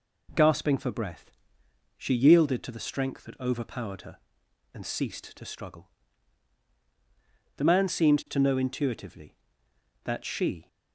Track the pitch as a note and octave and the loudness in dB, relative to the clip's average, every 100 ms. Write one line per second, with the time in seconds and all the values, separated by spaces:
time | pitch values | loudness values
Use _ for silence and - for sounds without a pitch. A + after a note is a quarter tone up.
0 | _ _ - - D#3 D3+ D3+ C3+ B2+ A2+ | _ _ -6 4 4 4 0 0 -2 -4
1 | G2 E2+ - _ _ _ _ _ _ _ | -6 -8 -20 _ _ _ _ _ _ _
2 | - B2 C3+ E3+ C#3+ B2 - A2+ - - | -2 4 8 8 6 -2 -6 -10 -8 -4
3 | C3+ - - - B2+ A#2+ A#2 - A2 G2 | -4 -6 -16 -8 -4 -4 -4 -6 -6 -8
4 | A#2+ G#2 _ _ _ _ _ A2 G2 - | -12 -18 _ _ _ _ _ -14 -10 -6
5 | B2 - - - A#2 - F#2+ E2+ - _ | -6 -6 -16 -16 -16 -12 -12 -14 -20 _
6 | _ _ _ _ _ _ _ _ _ _ | _ _ _ _ _ _ _ _ _ _
7 | _ _ _ _ _ - D3 F#3 G3 - | _ _ _ _ _ -2 2 2 2 2
8 | D#3 D3 - C#3 C#3 C3 C3 - C#3 A#2 | 4 4 2 2 2 2 -2 -2 -2 -2
9 | F#2 F2+ D2 _ _ _ _ _ _ _ | -10 -14 -20 _ _ _ _ _ _ _
10 | - A#2+ - - F3 E2+ - _ _ | -8 -6 -6 -4 -4 -4 -14 _ _